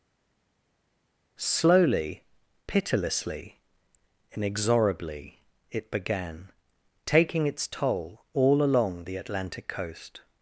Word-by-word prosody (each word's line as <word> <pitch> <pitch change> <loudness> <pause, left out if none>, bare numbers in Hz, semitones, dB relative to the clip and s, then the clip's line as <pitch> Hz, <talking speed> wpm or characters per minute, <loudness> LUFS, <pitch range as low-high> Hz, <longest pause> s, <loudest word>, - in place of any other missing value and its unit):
Slowly, 165 - +4 0.4
pitilessly, - - -2 0.7
inexorably, 100 -8 -1 0.3
it - - -7
began, 95 -3 -5 0.6
taking 160 0 +4
its 145 - -2
toll - - -3
all 140 +2 +5
along 115 -11 +2
the 95 +2 -7
Atlantic 95 -3 -7
coast. 80 -1 -8
105 Hz, 75 wpm, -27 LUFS, 90-140 Hz, 0.7 s, all